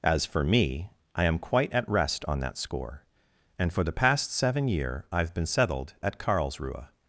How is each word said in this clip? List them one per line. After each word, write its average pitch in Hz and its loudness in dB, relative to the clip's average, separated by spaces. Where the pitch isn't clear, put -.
"As 80 4
for - 0
me, 78 2
I 87 2
am 82 4
quite - 0
at 120 -2
rest 98 0
on 73 0
that 65 -4
score, 64 -8
and 87 2
for - 2
the 82 0
past 135 2
seven 135 0
year 67 -2
I've 85 0
been 82 0
settled 78 0
at - -2
Karlsruhe. 69 -2